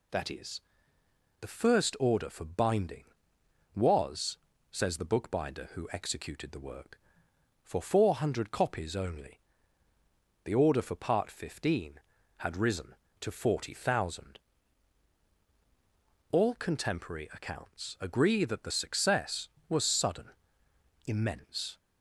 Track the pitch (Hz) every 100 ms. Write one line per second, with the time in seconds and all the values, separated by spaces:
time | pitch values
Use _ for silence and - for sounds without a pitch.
0 | _ 98 85 76 - - _ _ _ _
1 | _ _ _ _ - - 233 233 - -
2 | 127 110 73 - 80 87 113 110 85 -
3 | - _ _ _ _ _ _ 98 131 196
4 | 71 69 - - _ _ _ - 98 85
5 | 85 120 - 90 71 67 - - - 98
6 | - - - - 73 73 69 64 - -
7 | _ _ _ _ _ _ - 92 - 196
8 | 214 135 151 120 107 - 170 - 80 98
9 | 92 80 67 - _ _ _ _ _ _
10 | _ _ _ _ - 110 156 135 - 90
11 | - 110 - - 87 - 147 147 76 71
12 | _ _ _ _ 90 87 117 90 65 -
13 | _ _ - - 123 90 - - - 123
14 | 90 - 65 - _ _ _ _ _ _
15 | _ _ _ _ _ _ _ _ _ _
16 | _ _ _ 160 220 240 - 147 - 85
17 | - 80 76 - - 78 - - - -
18 | 95 113 170 226 135 107 - - - -
19 | - 185 80 - - _ _ 160 - -
20 | 120 - - _ _ _ _ _ _ _
21 | - 107 110 82 - - - - _ _